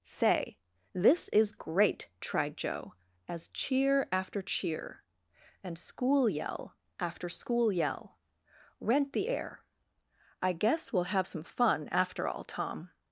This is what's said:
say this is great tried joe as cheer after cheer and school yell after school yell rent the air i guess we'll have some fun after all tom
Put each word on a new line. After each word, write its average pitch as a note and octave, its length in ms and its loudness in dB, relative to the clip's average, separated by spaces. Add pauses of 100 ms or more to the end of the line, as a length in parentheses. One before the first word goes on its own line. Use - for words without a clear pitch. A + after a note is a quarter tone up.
say - 540 0 (360)
this G#3+ 360 4
is G#3+ 220 4
great E3 580 0 (100)
tried D3+ 360 -4
joe D#2+ 380 -6 (340)
as E3+ 200 -6
cheer C4+ 640 0
after F#3 300 -2
cheer - 640 -6 (580)
and E3+ 160 -6
school C4 520 2
yell - 460 -4 (220)
after F3 320 -4
school A#3 420 0
yell - 460 -2 (600)
rent C#4 340 0
the G3+ 140 0
air - 360 -4 (800)
i F#3 120 2
guess A#3 380 2
we'll F3 120 2
have F#3 240 0
some D#3 180 -4
fun D#3 440 0
after - 400 0
all - 160 -4
tom - 460 -6 (220)